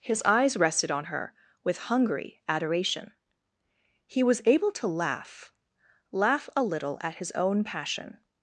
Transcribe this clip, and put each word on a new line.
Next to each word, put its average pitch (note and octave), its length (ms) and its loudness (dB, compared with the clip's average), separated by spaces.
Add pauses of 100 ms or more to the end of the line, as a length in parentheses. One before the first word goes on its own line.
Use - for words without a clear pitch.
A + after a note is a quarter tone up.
His A3 220 -2
eyes G#3+ 320 4
rested E3 320 2
on D3 160 -2
her D#3+ 280 -6 (300)
with - 240 -4
hungry A3+ 640 0
adoration. D#3+ 600 -2 (960)
He B3+ 160 0
was B3 220 4
able E4+ 280 6
to - 140 -4
laugh E3 680 -6 (600)
laugh A3 440 0
a C4+ 60 2
little D3+ 380 -2
at E3 140 -4
his - 180 -8
own G3 300 2
passion. - 580 -8 (240)